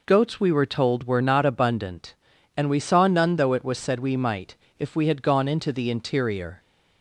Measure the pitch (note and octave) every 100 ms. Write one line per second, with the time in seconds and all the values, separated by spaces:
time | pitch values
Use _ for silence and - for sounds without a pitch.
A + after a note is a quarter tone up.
0 | - G3 A#3 - F#3+ D3 C3+ - B2+ B2
1 | B2 B2 B2+ C3+ C#3+ A#2+ B2 A#2 G2 F2
2 | - _ _ _ _ - D3 C#3+ - F3+
3 | F#3+ F3 E3+ E3+ C3+ B2+ C3 B2 - B2
4 | C3+ C3 B2 G2+ F#2 - _ _ D3 D#3+
5 | D#3 C#3+ D3+ C#3 C3+ D#3 D#3 B2+ A#2+ A#2
6 | - C#3+ A#2+ G2 E2+ F2+ _ _ _ _